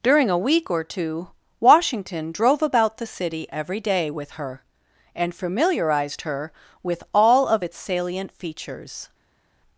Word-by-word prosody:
During 265 Hz, -3 st, +5 dB
a 175 Hz, -, +2 dB
week 300 Hz, -, +1 dB
or 165 Hz, -2 st, 0 dB
two 165 Hz, 0 st, -6 dB, 0.3 s
Washington 200 Hz, -, +4 dB
drove 250 Hz, -, +2 dB
about 225 Hz, -7 st, +2 dB
the 230 Hz, -, -6 dB
city 165 Hz, -6 st, -6 dB
every 165 Hz, +8 st, -5 dB
day 190 Hz, -7 st, 0 dB
with 145 Hz, -1 st, -8 dB
her 135 Hz, -4 st, -9 dB, 0.5 s
and 175 Hz, 0 st, -3 dB
familiarized 175 Hz, -, 0 dB
her 150 Hz, 0 st, -6 dB, 0.3 s
with 175 Hz, -2 st, -4 dB
all 235 Hz, +6 st, +6 dB
of 215 Hz, -5 st, +2 dB
its 170 Hz, -1 st, -7 dB
salient 180 Hz, +1 st, -4 dB
features. 165 Hz, -4 st, -10 dB
180 Hz, 140 wpm, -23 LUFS, 160-225 Hz, 0.5 s, all